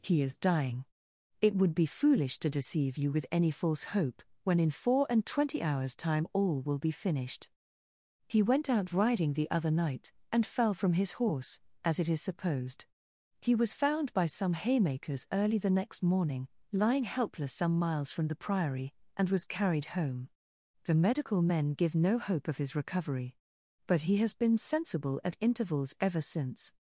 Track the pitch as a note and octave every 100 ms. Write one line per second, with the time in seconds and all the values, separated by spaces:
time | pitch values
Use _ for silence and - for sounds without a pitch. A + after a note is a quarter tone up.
0 | - E3 C3+ - F#3+ E3 C3 B2 - _
1 | _ _ _ _ G#3+ G3 F#3+ D#3+ D#3+ -
2 | D4 B3+ C3 - D#3 C#3+ C3+ D#3+ C#3 C3
3 | C#3+ D3+ - E3+ E3 D3+ E3 D#3 - G#3
4 | C#3 - - _ - F3 D#3+ - B3 C4
5 | C#4+ A3+ - - D4 - D#3+ C#3 C3 -
6 | E3 D#3 D#3+ G3 G3 C#3 C3+ C#3+ D#3+ -
7 | G3 C#3+ B2+ - - _ _ _ _ _
8 | _ _ _ A3 G3+ C#4 D4 A3+ F#3 F3
9 | A3 A3+ D3+ C#3+ D3+ E3+ D#3 D#3+ E3 C3
10 | - - - A#3 A3 - A3+ F#3+ F#3 E3+
11 | G3 - A#3 C#3 - - - - E3 D#3+
12 | D#3+ E3 - - F3+ C#3 B2+ - - _
13 | _ _ _ _ - A3+ A#3 - C#4+ D4+
14 | D4 G3 E3 - F#3 E3 A3 C4 E3+ C3+
15 | - C#3 - G3 G#3 G#3+ G3 F#3+ F#3+ -
16 | F3 F#3 D#3+ C3 C3 - - F#3+ G#3+ C#4
17 | G#3+ B3 A#3 - C#3 - E3+ E3+ E3+ D#3
18 | C#3+ - D#3 D3+ - G3 D#3 C3 C3+ _
19 | - - F#3+ F#3+ - - G3 D#3 - F#3
20 | D3 B2+ B2+ _ _ _ _ _ - D#3+
21 | F3+ C4 - F#3 E3+ E3 D3 D3 E3+ D#3+
22 | F3 A#3 G#3 E3 - D3 C#3 D3+ - F3+
23 | D3+ C3 B2+ _ _ _ _ _ - E3+
24 | D#3+ G3+ A3 - A#3 A3+ - D#4 E4 D#3
25 | C#3+ C3+ F3+ - A3+ A#3 F#3+ D3 C3+ -
26 | F#3+ E3+ - D#3+ C3 - - _ _